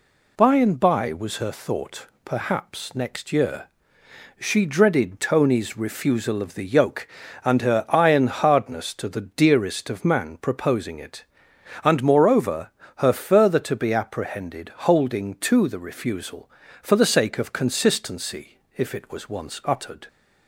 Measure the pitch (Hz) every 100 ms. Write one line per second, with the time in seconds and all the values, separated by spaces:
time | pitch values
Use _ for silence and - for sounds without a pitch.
0 | _ _ _ - 240 277 233 139 185 165
1 | - 80 110 - 110 - - 92 67 -
2 | - _ - 120 - 185 _ - - 127
3 | 123 - - 147 110 67 - _ _ _
4 | _ - - _ - 214 180 139 214 156
5 | 98 95 - 160 139 123 104 110 110 -
6 | 147 117 117 104 92 - 92 139 123 -
7 | - - - - 127 127 123 113 - 156
8 | 165 147 123 - 151 143 110 82 - -
9 | 107 110 95 - 156 135 95 - - 107
10 | 170 143 78 80 - 127 147 120 87 78
11 | 69 - _ _ _ _ - - 151 156
12 | 135 143 175 254 - 80 - _ - -
13 | 135 - - 196 214 165 - 135 117 110
14 | 104 - 120 104 90 82 85 - - 170
15 | 131 113 98 95 - 247 160 98 87 -
16 | 127 92 - - - _ - - - 208
17 | 240 - 110 - 117 - 127 - 220 -
18 | - 90 - 78 73 _ _ - 127 -
19 | _ 85 - 101 76 - - 135 - 76
20 | - _ _ _